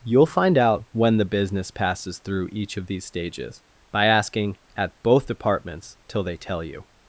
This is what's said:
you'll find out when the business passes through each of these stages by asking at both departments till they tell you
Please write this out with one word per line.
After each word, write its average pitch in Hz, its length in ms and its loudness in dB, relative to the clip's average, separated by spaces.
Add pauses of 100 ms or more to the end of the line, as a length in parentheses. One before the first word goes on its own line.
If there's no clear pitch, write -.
you'll 120 220 6
find 180 320 2
out 117 360 4
when 113 240 4
the 107 80 2
business 98 440 -2
passes 92 480 -4
through 95 340 -6
each 101 240 -8
of 92 120 -8
these 92 180 -8
stages 85 560 -10 (300)
by 104 140 2
asking 107 520 2 (180)
at 95 180 -4 (100)
both 123 240 4
departments 95 720 -4 (100)
till 104 160 -4
they 87 140 -6
tell 87 260 -8
you 80 220 -14 (240)